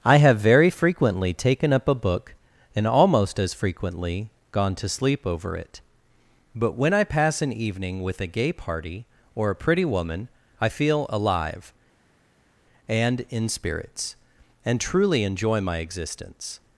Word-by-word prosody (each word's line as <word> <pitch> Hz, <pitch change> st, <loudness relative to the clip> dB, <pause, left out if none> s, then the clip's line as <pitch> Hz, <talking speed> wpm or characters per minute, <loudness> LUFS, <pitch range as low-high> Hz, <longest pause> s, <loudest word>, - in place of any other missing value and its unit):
I 135 Hz, +4 st, +8 dB
have 140 Hz, -6 st, +8 dB
very 125 Hz, -, +8 dB
frequently 125 Hz, -, +1 dB
taken 130 Hz, -, +1 dB
up 135 Hz, -, +2 dB
a 140 Hz, -, +5 dB
book 95 Hz, -9 st, -3 dB, 0.4 s
and 105 Hz, +1 st, +1 dB
almost 115 Hz, -, +5 dB
as 95 Hz, -3 st, -1 dB
frequently 90 Hz, +1 st, -5 dB, 0.2 s
gone 100 Hz, -2 st, 0 dB
to 100 Hz, -, -6 dB
sleep 135 Hz, +6 st, -1 dB
over 85 Hz, -3 st, -5 dB
it; -, -, -12 dB, 0.7 s
but 115 Hz, 0 st, -1 dB
when 140 Hz, +6 st, +2 dB
I 205 Hz, +1 st, +5 dB
pass 155 Hz, -3 st, +1 dB
an 135 Hz, -4 st, -2 dB
evening 95 Hz, -4 st, -6 dB
with 95 Hz, 0 st, -6 dB
a 100 Hz, -, -3 dB
gay 115 Hz, -, -1 dB
party, 85 Hz, -, -9 dB, 0.3 s
or 110 Hz, -3 st, 0 dB
a 95 Hz, -, -8 dB
pretty 170 Hz, +3 st, +3 dB
woman, 95 Hz, -, -4 dB, 0.3 s
I 110 Hz, -, +2 dB
feel 150 Hz, +3 st, +1 dB
alive, 100 Hz, -7 st, -2 dB, 1.2 s
and 120 Hz, +3 st, 0 dB
in 115 Hz, -1 st, -3 dB
spirits, 110 Hz, -1 st, -5 dB, 0.5 s
and 120 Hz, +2 st, 0 dB
truly 180 Hz, -, +2 dB
enjoy 110 Hz, +3 st, -1 dB
my 90 Hz, -3 st, -3 dB
existence. 80 Hz, -1 st, -9 dB
110 Hz, 150 wpm, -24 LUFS, 95-140 Hz, 1.2 s, I